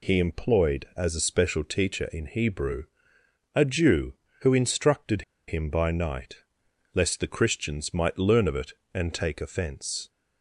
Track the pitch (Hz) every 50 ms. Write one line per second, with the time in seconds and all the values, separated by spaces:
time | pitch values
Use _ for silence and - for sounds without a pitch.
0 | - - 95 90 87 87 - - - - 120 98 85 76 71 65 - - _ -
1 | 90 87 82 80 - - _ - 90 - - 80 78 _ - - 95 92 - -
2 | - - - 80 78 - - 110 117 113 92 - 71 65 62 62 - _ _ _
3 | _ _ _ _ _ _ _ _ _ _ _ 139 151 135 - 160 170 143 90 73
4 | 65 64 - _ _ _ _ _ - 135 131 127 123 - - - - 147 143 -
5 | _ - 110 90 - _ _ _ _ - - 80 78 76 73 82 82 82 82 87
6 | 87 78 67 65 - _ - - _ _ _ _ _ _ _ _ _ _ _ 92
7 | 87 - - - 87 - - - 117 113 - - - - 73 76 - - - 85
8 | 82 - - - 92 98 113 120 104 80 69 69 - - - _ _ _ _ 95
9 | 85 85 - - - 80 76 - - - - - 90 73 69 - - - - -
10 | - _ _ _ _ _ _ _